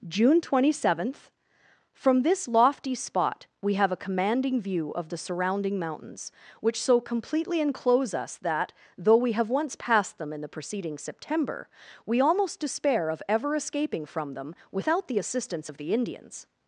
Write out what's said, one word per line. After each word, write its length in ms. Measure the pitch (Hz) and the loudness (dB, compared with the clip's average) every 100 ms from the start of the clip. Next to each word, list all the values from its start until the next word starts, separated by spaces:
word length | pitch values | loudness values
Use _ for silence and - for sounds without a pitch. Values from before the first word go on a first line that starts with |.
| 170 | -6
"June 340 | 190 233 330 | 4 6 6
twenty 320 | - 262 277 | 4 4 4
seventh... 540 | 294 196 160 208 277 - _ _ _ _ _ _ | 2 0 0 -2 -6 -20 _ _ _ _ _ _
From 300 | _ 269 254 | _ 4 4
this 240 | 262 381 - | 4 0 2
lofty 480 | 226 247 285 269 | 4 4 4 -6
spot 500 | 254 - 190 147 - - _ | -6 -4 0 0 -2 -18 _
we 140 | 202 | -2
have 160 | 196 196 | 2 2
a 60 | 180 | 0
commanding 600 | 196 185 190 254 262 247 | -2 -2 0 0 0 -2
view 300 | 190 180 151 | -2 -4 -2
of 180 | - 160 | -6 -6
the 80 | 170 | -10
surrounding 600 | - 175 180 196 196 196 | -6 -2 -2 -2 -2 -2
mountains, 540 | 165 156 - - - _ - - | -4 -8 -12 -14 -16 _ -20 -2
which 200 | 226 226 | -2 -2
so 180 | - 240 | 2 2
completely 600 | 240 233 - 311 320 339 | 2 -6 -2 -2 0 0
enclose 560 | 294 269 254 247 254 | 0 0 2 2 2
us 220 | 135 120 - | -4 -6 -8
that, 360 | 175 156 175 _ - - | -4 -2 -4 _ -20 -2
though 200 | 180 233 | 4 6
we 160 | 247 | 4
have 180 | 214 220 | 0 0
once 240 | 262 302 | -2 -2
passed 420 | - - 226 196 - | -8 2 2 2 -8
them 160 | 151 | -10
in 80 | 151 | -8
the 60 | 151 | -8
preceding 500 | - - 202 170 147 | -10 -8 -8 -6 -8
September, 720 | - - - 320 233 107 - _ - - - | -10 -12 -4 -2 -2 -4 -12 _ -20 -16 -2
we 120 | 240 | 2
almost 400 | 277 381 392 - | 4 4 0 -2
despair 500 | 302 - 285 233 160 | -6 -2 0 2 0
of 120 | 160 - | -2 0
ever 260 | 220 277 | 0 0
escaping 520 | 302 - 285 302 170 151 | -2 -2 -4 -2 -4 -4
from 260 | 165 147 | -6 -6
them 220 | 135 139 170 _ | -8 -10 -12 _
without 360 | 185 311 349 - | -4 0 0 0
the 120 | 226 | -2
assistance 500 | - 254 - 160 151 | -2 -6 -4 -8 -8
of 100 | 139 | -10
the 160 | 151 | -2
Indians... 540 | 233 214 - - - - _ | 0 -2 -6 -14 -20 -20 _